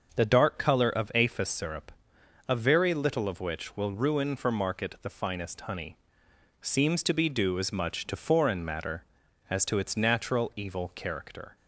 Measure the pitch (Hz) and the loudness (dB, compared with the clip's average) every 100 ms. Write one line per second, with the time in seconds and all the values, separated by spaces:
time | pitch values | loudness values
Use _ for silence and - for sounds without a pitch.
0 | _ - 107 127 151 - - 131 120 - | _ 0 6 6 6 2 2 4 2 0
1 | 104 117 120 - 95 - 82 76 - - | 0 2 0 0 -4 -4 -6 -8 -12 -20
2 | _ _ - _ - 120 117 160 180 156 | _ _ -20 _ -4 0 4 4 4 2
3 | 143 135 101 92 90 80 - - 101 101 | 0 0 -2 -2 -4 -4 -6 -4 -4 0
4 | 139 147 139 135 127 113 95 92 95 - | 0 2 0 0 0 0 0 -2 -6 -6
5 | - - 98 90 85 - - 92 78 - | -12 -6 -4 -4 -6 -8 -8 -8 -8 -14
6 | _ _ _ _ _ _ - - 147 165 | _ _ _ _ _ _ -4 2 2 2
7 | - 160 160 127 95 90 95 98 85 - | 0 0 0 2 2 0 -2 -2 -2 -4
8 | - - - 165 143 92 82 78 80 80 | -6 -8 2 4 4 0 -4 -6 -6 -8
9 | _ _ _ _ _ 95 - 104 95 - | _ _ _ _ _ -2 0 0 -2 0
10 | 110 117 - 123 117 - 101 92 90 - | 2 2 0 -2 -2 -6 -6 -4 -6 -6
11 | 92 78 - - - - | -6 -6 -10 -14 -16 -18